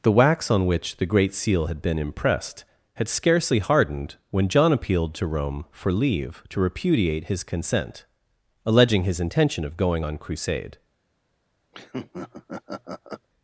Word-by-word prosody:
The 115 - +5
wax 130 +9 +5
on 100 -5 +3
which 85 -1 -2
the 95 - -1
great 95 +1 +2
seal 95 -5 0
had 80 -3 -7
been 80 -2 -1
impressed 75 -1 -3 0.3
had 115 -1 -4
scarcely 165 -1 +3
hardened 75 -6 +1
when 95 0 +1
John 145 - +5
appealed 90 - 0
to 90 - -3
Rome 70 -2 -5
for 95 - -3
leave 95 - -2
to 100 - -3
repudiate 90 - 0
his 95 0 -4
consent, 85 -2 -4 0.6
alleging 110 -4 +5
his 90 -3 -2
intention 90 - 0
of 75 +3 -10
going 85 -4 0
on 75 0 -6
Crusade. - - -6
95 Hz, 140 wpm, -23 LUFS, 80-110 Hz, 0.6 s, The